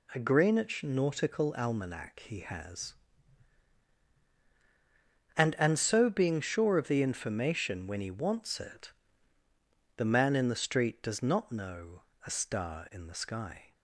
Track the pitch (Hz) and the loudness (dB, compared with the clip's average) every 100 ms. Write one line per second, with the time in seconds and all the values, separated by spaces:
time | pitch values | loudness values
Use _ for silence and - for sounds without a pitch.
0 | - 131 117 139 196 220 220 - 151 131 | -8 -6 4 6 6 4 0 -6 -2 0
1 | 139 - 151 - 151 - 120 113 92 82 | 0 0 -4 0 -2 0 -2 -2 -4 -8
2 | 78 - - 101 - 87 85 90 - - | -12 -16 -12 -12 -8 -10 -10 -12 -12 -14
3 | _ _ _ _ - _ _ _ _ _ | _ _ _ _ -20 _ _ _ _ _
4 | _ _ _ _ _ _ _ _ _ _ | _ _ _ _ _ _ _ _ _ _
5 | _ _ _ - 160 - 156 156 - 220 | _ _ _ 2 4 4 4 4 4 4
6 | 240 202 175 160 - - 220 180 135 139 | 4 4 2 2 0 2 4 4 2 2
7 | 135 127 - 107 135 165 - 92 95 104 | 2 0 -4 -2 0 -2 -4 -4 -4 -4
8 | 95 95 170 226 - - - - - _ | -4 -2 -2 -2 -4 -8 -8 -14 -20 _
9 | _ _ _ _ _ _ _ _ _ - | _ _ _ _ _ _ _ _ _ -2
10 | 110 120 135 139 123 113 - 131 120 - | 4 4 4 4 2 -2 0 0 0 -2
11 | - 104 123 196 - 113 95 87 85 87 | -6 -2 0 0 -2 -8 -8 -10 -14 -18
12 | _ _ - - - 107 87 80 - 95 | _ _ -8 -6 -4 -4 -4 -8 -12 -12
13 | 85 - - 113 98 - - _ | -12 -10 -8 -6 -8 -12 -20 _